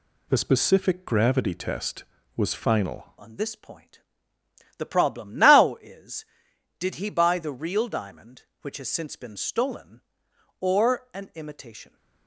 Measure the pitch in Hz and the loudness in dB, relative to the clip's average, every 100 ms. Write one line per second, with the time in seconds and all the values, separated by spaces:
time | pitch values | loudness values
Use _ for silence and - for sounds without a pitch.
0 | _ _ _ 127 - 127 - 190 - 180 | _ _ _ -2 2 2 4 2 2 -4
1 | - 107 117 131 98 87 - 65 - - | 0 2 4 2 -2 -4 -6 -6 -8 -10
2 | - _ _ - 104 - 127 110 90 55 | -18 _ _ -4 -2 -2 0 2 0 -6
3 | - - 104 113 220 - - 85 _ - | -14 -20 -18 -8 -6 -8 -18 -20 _ -20
4 | _ _ _ _ _ _ _ _ - 185 | _ _ _ _ _ _ _ _ -2 2
5 | 151 117 101 120 233 285 160 120 104 90 | 2 -2 -12 4 8 8 6 0 -14 -20
6 | 90 - - _ _ _ _ _ 185 156 | -14 -14 -16 _ _ _ _ _ -6 -4
7 | 208 156 170 180 156 127 165 196 233 151 | -4 2 2 2 -4 -6 -4 -2 -2 -6
8 | 98 82 107 131 _ _ 147 - 131 - | -8 -16 -20 -20 _ _ -12 -10 -8 -6
9 | 156 - 120 104 - - 269 147 - 117 | -8 -10 -14 -8 -4 -2 -2 -4 -14 -20
10 | _ _ _ _ _ _ 185 190 233 247 | _ _ _ _ _ _ 0 2 2 0
11 | _ 196 196 165 151 147 - - - _ | _ -12 -12 -10 -10 -12 -16 -18 -20 _
12 | _ _ | _ _